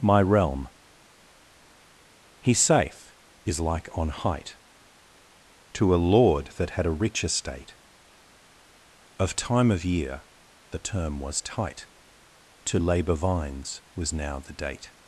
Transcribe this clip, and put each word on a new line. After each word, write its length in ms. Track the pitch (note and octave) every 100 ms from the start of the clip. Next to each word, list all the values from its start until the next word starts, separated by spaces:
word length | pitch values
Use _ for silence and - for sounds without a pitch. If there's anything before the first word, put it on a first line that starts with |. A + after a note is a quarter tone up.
My 160 | G#2+ G2+
realm. 500 | F#2+ G#2 E2+ C2+ C#2 - _ - - _ - - _ - - - - _ - _ _ -
He 160 | -
saith, 580 | A#2+ - D3+ E2 - - - _ _
is 140 | - D#2+
like 280 | E2 E2 -
on 160 | - D#2+
height 460 | - G#2 C#2+ - - _ - - - _ - _ _ _ _ _
To 200 | - G2+
a 100 | F2
lord 440 | F2 G#2+ A#2 C#2+ C#2 -
that 140 | E2+
had 160 | - E2+
a 100 | D#2+
rich 260 | A2 -
estate; 520 | E2 - - C2 - - _ - _ _ - - - _ _ - _ _ - -
Of 160 | F#2+
time 340 | - - B2 A#2+
of 160 | F#2
year 380 | F2+ F2 C2+ C#2 - _ - _ _
the 80 | E2+
term 400 | - G2 D#2+ C#2+
was 200 | C#2 -
tight, 460 | - - F2+ - - - - _ _ _ - -
To 140 | - F#2
labour 340 | F2 F2 E2+
vines 720 | D#2+ F#2 F2+ D2 C2+ C2+ - _ -
was 160 | D#2+
now 260 | D#2 D2 C#2
the 140 | -
date. 400 | D2 D2 C2 - -